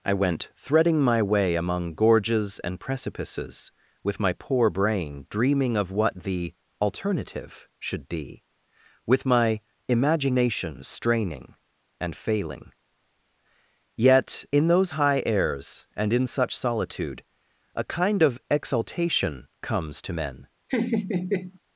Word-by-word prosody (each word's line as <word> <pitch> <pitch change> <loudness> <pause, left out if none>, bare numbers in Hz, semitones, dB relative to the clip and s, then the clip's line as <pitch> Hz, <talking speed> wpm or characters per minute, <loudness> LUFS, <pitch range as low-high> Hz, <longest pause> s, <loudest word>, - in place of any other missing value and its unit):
I 100 - +1
went 95 -5 -1
threading 160 +2 +3
my 120 -5 +4
way 100 -3 +2
among 85 0 -2
gorges 110 +1 +3
and 90 +2 -6
precipices, 135 -1 -2 0.3
with 100 +1 -2
my 95 -4 +2
poor 120 +1 +1
brain 90 -9 -2
dreaming 125 +1 +2
of 100 -2 -1
what 105 -2 0
the 90 -3 -4 0.3
alternative 165 - -3
should - - -5
be, 80 -5 -7 0.6
with 130 +3 +2
my 115 -3 +4 0.3
imagination 125 - +1
straining 105 - -1 0.5
and 85 -2 -4
failing. 110 -2 -4 1.2
Yet, 130 +3 +5
in 145 +3 +4
those 175 0 +4
high 145 -2 +3
airs 95 -10 -1
and 105 +1 0
in 125 +1 +3
such 125 +1 +1
solitude, 120 -4 -2 0.5
a - - -2
kind 190 +3 0
of 135 -6 +4
exaltation 130 - 0
comes 75 -2 -2
to - - -6
men... 80 -7 -6
110 Hz, 115 wpm, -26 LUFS, 90-130 Hz, 1.2 s, Yet